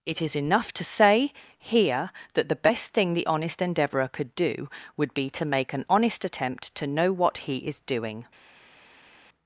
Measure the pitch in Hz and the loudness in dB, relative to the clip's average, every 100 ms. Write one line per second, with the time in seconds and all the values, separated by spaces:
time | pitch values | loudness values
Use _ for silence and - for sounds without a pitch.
0 | - 160 160 147 143 202 - - 175 - | -8 -4 -2 -2 2 2 0 -8 -6 6
1 | 208 220 277 - - _ - 226 175 127 | 6 6 2 -6 -20 _ 0 2 4 0
2 | 185 - - - 156 156 - 233 - - | -4 -10 -4 -2 0 2 2 2 -2 0
3 | 185 170 - 160 160 - 180 170 143 135 | 2 0 0 0 -2 -2 -2 0 0 0
4 | 131 - 135 - 165 - 143 - - - | -2 -4 -6 -2 -2 -2 -10 -14 -14 -4
5 | 143 - 135 - 151 135 131 135 - 196 | -2 -2 -4 -4 -2 0 -2 -6 0 2
6 | 226 - - - 127 127 - - 147 147 | 2 0 -4 -2 -4 -4 -8 -6 -4 0
7 | 180 185 175 - - 131 143 - - 123 | 0 2 0 0 -6 -6 -6 -8 -4 -4
8 | 113 110 120 - - - - - - - | -4 -10 -14 -20 -20 -20 -20 -20 -20 -20
9 | - - - _ | -20 -20 -20 _